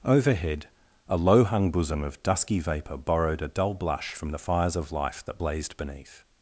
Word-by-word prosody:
Overhead, 100 - +3 0.4
a 95 - +1
low 95 +8 +8
hung 100 -4 +2
bosom 80 -3 -1
of 70 -2 -8
dusky - - +2
vapour 75 0 -5
borrowed 80 -1 0
a - - -3
dull 100 +1 -1
blush - - -3
from 75 - -7
the 80 - -6
fires 85 -1 0
of 85 -4 -5
life 70 -4 -4
that - - -10
blazed 75 0 -4
beneath. 70 -1 -11
85 Hz, 185 wpm, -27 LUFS, 75-95 Hz, 0.4 s, low